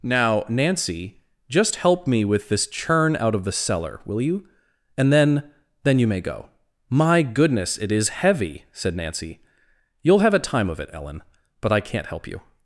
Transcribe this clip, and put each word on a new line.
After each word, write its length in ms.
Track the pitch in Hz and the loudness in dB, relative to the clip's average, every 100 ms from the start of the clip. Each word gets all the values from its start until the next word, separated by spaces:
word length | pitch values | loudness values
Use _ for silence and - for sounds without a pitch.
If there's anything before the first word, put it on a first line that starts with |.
"Now, 400 | 123 123 117 107 - | 0 2 2 2 0
Nancy, 720 | 120 151 185 - 85 95 _ _ _ _ | -2 0 -2 -4 -8 -10 _ _ _ _
just 280 | 147 226 - | 0 0 0
help 300 | 180 180 135 | 2 2 2
me 180 | 117 | 2
with 240 | 101 104 - | 2 0 0
this 160 | 104 | -2
churn 500 | - - - 160 156 156 | -2 -6 0 2 2 0
out 180 | 113 | 0
of 80 | 104 | 0
the 80 | 95 | -4
cellar, 500 | - - 90 82 - | -4 -2 -4 -4 -10
will 160 | - 104 | -6 -4
you? 260 | 139 196 - _ _ _ _ - | -2 -4 -8 _ _ _ _ 0
and 140 | 135 | 4
then 360 | 147 147 147 - _ _ _ | 6 4 2 -2 _ _ _
then 160 | 143 135 | 2 4
you 80 | 117 | 2
may 140 | 95 | 0
go." 280 | 82 62 - _ _ _ _ | -4 -10 -14 _ _ _ _
"My 320 | 131 160 170 | 0 4 2
goodness! 560 | 139 110 156 117 87 - | 2 2 2 2 -2 -6
it 140 | 104 | -2
is 180 | 107 107 | 0 0
heavy," 560 | - 180 180 87 69 _ | 0 0 0 -4 -8 _
said 220 | - 95 | -6 -6
Nancy. 460 | 87 80 - 82 67 _ _ _ _ _ _ | -4 -6 -8 -12 -14 _ _ _ _ _ _
"You'll 240 | 156 196 | 2 4
have 80 | 214 | 4
a 60 | 202 | 2
time 320 | - 131 95 | 0 -2 -2
of 80 | 76 | -4
it, 100 | 73 | -10
Ellen; 300 | 78 71 76 - _ _ _ | -10 -12 -14 -16 _ _ _
but 100 | 110 | 0
I 100 | 104 | 0
can't 260 | - 98 - | -2 -8 -8
help 180 | 85 | -12
you." 160 | - 90 _ _ | -12 -14 _ _